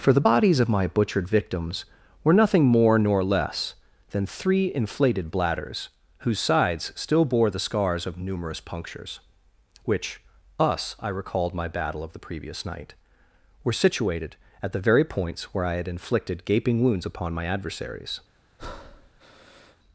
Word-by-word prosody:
For 135 - +6
the 140 - +5
bodies 180 - +6
of 120 -1 +3
my 100 -4 +2
butchered 100 -2 0
victims 90 -4 -1 0.4
were 175 +8 +7
nothing 195 -8 +5
more 115 -2 +6
nor 100 -3 +3
less 95 0 -1 0.4
than 100 -1 -2
three 190 - +1
inflated 115 - 0
bladders, 90 -3 -2 0.3
whose - - -1
sides - - +2
still 160 +2 +3
bore 120 -5 +3
the 95 -2 -6
scars 95 -6 -1
of 90 -1 -7
numerous 85 -4 -6
punctures, 85 -1 -10 0.6
which, - - -2 0.4
us - - +1
I 110 - -5
recalled 95 -2 -3
my 85 0 -3
battle 80 -1 -5
of 80 0 -11
the - - -16
previous - - -9
night, - - -10 0.7
were - - 0
situated 80 -2 +1 0.3
at - - -5
the 95 - -5
very 115 +7 +7
points 95 - -6
where 90 -2 0
I 85 -1 -2
had 90 0 -5
inflicted 90 0 -4
gaping 115 +3 +2
wounds 110 -9 +2
upon 85 -2 -6
my 85 0 -5
adversaries. 95 +2 -6
95 Hz, 150 wpm, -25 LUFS, 90-115 Hz, 0.7 s, were